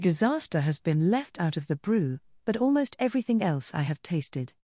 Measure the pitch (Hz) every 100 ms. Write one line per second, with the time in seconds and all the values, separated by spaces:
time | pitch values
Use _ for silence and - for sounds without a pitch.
0 | 185 156 226 311 - 160 143 151 - 156
1 | 165 247 285 - 165 151 143 147 - 220
2 | 139 131 - - - 220 254 285 277 -
3 | 247 262 233 226 202 143 - 160 143 151
4 | - 170 - 139 127 _ _